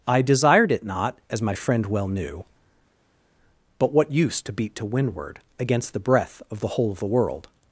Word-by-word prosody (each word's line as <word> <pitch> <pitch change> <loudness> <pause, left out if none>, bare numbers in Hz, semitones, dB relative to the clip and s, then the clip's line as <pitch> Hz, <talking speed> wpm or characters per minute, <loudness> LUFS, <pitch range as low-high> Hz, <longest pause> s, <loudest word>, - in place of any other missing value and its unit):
I 125 +1 +4
desired 145 - +6
it - - 0
not, 95 -2 -4
as 115 - -4
my 100 -3 -1
friend 115 +1 0
well 100 -1 -2
knew; 95 -1 -6 1.3
but 130 - +2
what 150 -1 +3
use 160 +1 +1
to 130 - -9
beat 110 -2 -5
to 110 - -7
windward, 125 +1 -4 0.2
against 125 -1 -1
the - - -4
breath 130 +5 +1
of 110 - -10
the - - -2
whole 115 -5 -1
of 95 - -10
the 105 - -5
world? 120 +4 -1
120 Hz, 195 wpm, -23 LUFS, 105-130 Hz, 1.3 s, desired